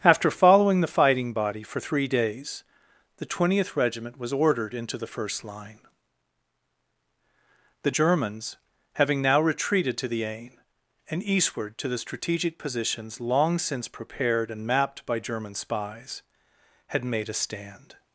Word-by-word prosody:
After 170 -3 +7
following 190 0 +7
the 165 - +2
fighting 130 -5 +4
body 110 -1 -3
for 110 - -6
three 140 -2 -1
days, 120 0 -2 0.5
the - - -8
Twentieth 185 +2 +1
Regiment 120 +1 -1
was 120 0 -7
ordered 135 -7 +2
into 115 -1 -5
the 115 -1 -8
first 105 - -5
line. 105 0 -14 2.0
The - - +2
Germans, 140 -10 +1 0.4
having 145 -1 +2
now 135 +2 +5
retreated 160 -1 +1
to 130 - -2
the 115 -1 -3
Aisne, 115 +3 -9 0.5
and 170 +6 -4
eastward 180 - 0
to 135 - -4
the 125 -1 -3
strategic 170 +7 -3
positions 115 -4 -4
long 145 +8 +2
since 140 -9 -3
prepared 115 -1 -2
and 110 0 -8
mapped 140 +3 0
by 120 -1 -1
German 110 -3 -7
spies, 105 +5 -6 0.7
had - - -2
made 110 -3 -3
a - - -6
stand. 100 -2 -6
125 Hz, 140 wpm, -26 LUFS, 110-150 Hz, 2.0 s, After